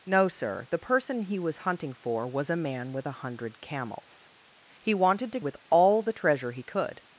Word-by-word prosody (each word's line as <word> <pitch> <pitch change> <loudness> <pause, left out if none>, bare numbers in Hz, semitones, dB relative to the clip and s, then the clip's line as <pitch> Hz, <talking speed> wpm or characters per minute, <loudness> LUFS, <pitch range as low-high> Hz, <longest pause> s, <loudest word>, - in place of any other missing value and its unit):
No, 190 0 +6
sir, 185 - -4
the 170 - +1
person 255 +3 +1
he 205 -1 -3
was 165 -4 -2
hunting 175 -7 -3
for 120 -1 -3
was 140 +3 -2
a 170 - +2
man 130 -6 -4
with 135 0 -6
a 145 -2 -7
hundred 115 -3 -9
camels. - - -8 0.5
He 215 0 +2
wanted 195 +5 +3
to 255 - -3
with 145 - -5
all 195 +6 +8
the 225 0 -1
treasure 145 - +2
he 125 0 -11
could." - - -4
165 Hz, 200 wpm, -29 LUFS, 130-200 Hz, 0.5 s, all